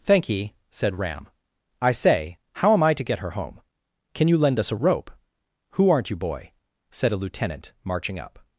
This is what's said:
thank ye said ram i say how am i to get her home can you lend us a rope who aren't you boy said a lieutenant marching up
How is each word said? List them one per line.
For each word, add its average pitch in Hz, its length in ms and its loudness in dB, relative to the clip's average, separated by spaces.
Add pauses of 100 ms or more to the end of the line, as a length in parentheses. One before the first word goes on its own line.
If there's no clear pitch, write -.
thank 202 260 4
ye 101 240 -2 (160)
said 98 300 -2
ram 80 300 -6 (500)
i 123 120 2
say 85 460 2 (160)
how 214 200 2
am 180 80 4
i 156 120 4
to 135 100 -6
get 113 160 -4
her 87 120 -6
home 85 280 -8 (540)
can 160 140 2
you 170 100 4
lend 139 200 2
us 110 140 -2
a 110 40 -2
rope 113 340 -2 (600)
who 190 180 4
aren't 135 200 2
you 101 60 -4
boy 80 360 -6 (380)
said 117 220 0
a 104 40 -2
lieutenant 95 560 -6 (120)
marching 92 340 -6
up 58 220 -14 (180)